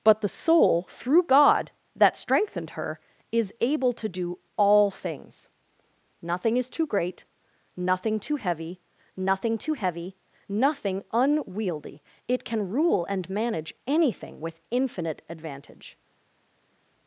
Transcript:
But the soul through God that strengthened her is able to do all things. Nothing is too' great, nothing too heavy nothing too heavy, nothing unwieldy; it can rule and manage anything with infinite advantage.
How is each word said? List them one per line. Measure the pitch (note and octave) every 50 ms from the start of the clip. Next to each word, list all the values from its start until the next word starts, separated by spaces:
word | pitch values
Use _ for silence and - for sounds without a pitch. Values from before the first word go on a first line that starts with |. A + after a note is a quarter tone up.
| _
But | G#3+ G#3 G#3+
the | -
soul | G3 - - - - E4 E4+ C#4 - E3 E3+ F#3 -
through | - - - B3 C#4+ F4 E4+
God | - B3+ C#4+ D4 A#3+ D3+ - D3 - _ _ _ _ _
that | - G#3 F#3+ G3
strengthened | - - - B3+ D#4 G#4+ - - F3+ E3 -
her | - - D#3+ D#3 D#3 _ _ _ _ _ _ _
is | - A#3 A3 F#3+ - _
able | A#3 C4 D4 C4 C4 B3 A#3+
to | - - G#3+
do | E3 F#3 F3+ F3 F3 - _ _ _
all | - G3+ G3+ G#3 G#3 G#3 G3+
things. | - - - F3 D3+ - - - - - - _ _ _ _ _ _ _ _ _ _ _ _ _ _ _
Nothing | - E3+ F3 F#3 - A3+ A#3
is | B3 B3+ -
too' | - - D#4+
great, | - - G3 E3+ F3+ - - - _ _ _ _ _ _ _ _ _ _
nothing | F3+ F3+ F#3 F#3 F3+ - A3+ G#3+ G#3
too | - - D4
heavy | B3+ - F#3 E3+ D3+ E3 D#3+ F#3 _ _ _ _ _ _ _ _
nothing | F#3+ F#3+ F#3+ F#3+ F#3+ - A3+ A3+
too | G#3+ - D#4 D#4
heavy, | B3 G#3+ F#3 D#3 E3+ E3+ F#3 - _ _ _ _ _ _ -
nothing | G3 G#3 A#3+ C#4+ D4 - - G3 F#3 G3 - _ -
unwieldy; | A#3 B3+ C#4+ D4 D4+ - - F3+ G3+ A3 F#3 E3 D3+ - - - D#3 _ _ _ _ _
it | - B3 B3 -
can | - A#3 A3 G3+ F3
rule | G3 C4+ E4 F4 B3+ F#3 E3+ -
and | G3 F#3+ F3+ -
manage | F#3+ G#3 A3+ A#3+ G#3+ D#3+ D#3 - - _ _
anything | - C#4+ E4 E4+ C4 - - - C3 C3+ C3
with | D3+ E3 - _ _ _
infinite | A#3 B3+ C4+ B3+ - - D#3+ D#3+ D3+ - _ -
advantage. | F3 D#3+ D3+ D#3 C#3 C#3 - - - D3 - - - _ _ _ _ _ _ _ _ _ _ _ _ _ _ _ _ _ _ _ _ _ _